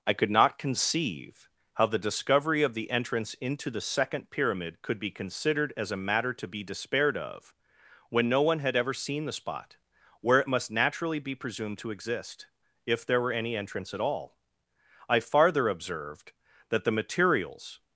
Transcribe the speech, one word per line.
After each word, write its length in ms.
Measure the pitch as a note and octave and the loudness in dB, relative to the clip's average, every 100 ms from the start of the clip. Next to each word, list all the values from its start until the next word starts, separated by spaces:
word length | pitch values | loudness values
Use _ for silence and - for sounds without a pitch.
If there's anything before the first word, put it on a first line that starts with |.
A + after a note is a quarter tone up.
I 80 | - | -2
could 180 | G#2 G#2 | 0 4
not 260 | G#2+ C3+ - | 6 6 4
conceive 880 | C#3+ A#2 - E3 C#3+ D2 B1 - _ _ _ | -4 -2 0 0 -2 -6 -14 -20 _ _ _
how 100 | - | 0
the 140 | G#2+ G#2+ | 2 2
discovery 640 | G#2 - - C#3 D3 D3+ | -2 -4 2 2 4 0
of 100 | C#3+ | 0
the 160 | A2+ A2 | -2 -2
entrance 440 | B2 B2 A#2+ G#2+ | -2 -2 -4 -4
into 340 | - B2+ C#3+ C#3 | -6 -6 -4 -4
the 120 | A2 | -6
second 480 | - - C3+ C#3+ - | -2 -2 0 -2 -6
pyramid 520 | - C3+ F#2+ E2+ E2 | -2 0 0 -6 -8
could 180 | - G#2+ | -6 -4
be 120 | G2+ | -4
considered 640 | - G2 - D#3 D3 D3 B2 | -6 -10 -2 -2 0 -2 -4
as 140 | G2+ | -4
a 60 | G2 | -4
matter 360 | G2 G#2+ B2 | 0 0 0
to 140 | A#2+ G2 | -6 -8
be 160 | G#2 | -8
despaired 540 | F#2+ F#2+ - C3+ D3 F#2+ | -8 -10 -2 2 2 0
of, 360 | C2 G1+ - _ _ _ - - _ | -8 -10 -18 _ _ _ -20 -20 _
when 180 | A#2 A#2+ | 0 4
no 140 | C3 | 4
one 180 | D3+ D#3+ | 4 2
had 160 | C3+ | 0
ever 180 | B2 B2 | 0 0
seen 320 | B2+ - C#3+ | -4 -6 -4
the 60 | D3+ | -6
spot, 460 | - - D2 - - _ _ _ _ | -6 -6 -8 -10 -20 _ _ _ _
where 200 | A2+ C3 | 4 4
it 80 | C3+ | 6
must 240 | B2+ - | 0 0
naturally 480 | A2 C3 - E3+ D#3 | 2 2 0 -4 -4
be 160 | C#3 | -6
presumed 420 | C3 B2+ G#2 G#2+ G#2 | -8 -8 -6 -6 -4
to 140 | A2+ | -6
exist, 560 | G2+ A2+ A2+ - - - _ _ _ | -6 -4 -4 -6 -16 -20 _ _ _
if 200 | - A#2 | -2 0
there 160 | - B2 | 2 2
were 100 | B2 | 2
any 240 | A#2 A#2 | -2 -2
entrance 380 | A2 G2+ G2+ F#2 | -4 -4 -6 -6
at 80 | G2 | -2
all. 360 | A#2+ A#2+ C2+ _ _ _ _ _ _ _ - | -2 -2 -8 _ _ _ _ _ _ _ 0
I 120 | A#2+ | 0
farther 500 | - D3 E3 D3 A2+ | 4 6 6 6 2
observed, 640 | F2 F2+ E2 D2 D2+ - _ _ _ _ | 0 -4 -6 -6 -12 -20 _ _ _ _
that 160 | A2+ | 0
the 60 | A#2 | 2
materials 880 | A2 G#2+ - F3+ C3+ D#2 - - - _ | 0 -2 2 4 4 0 -10 -16 -18 _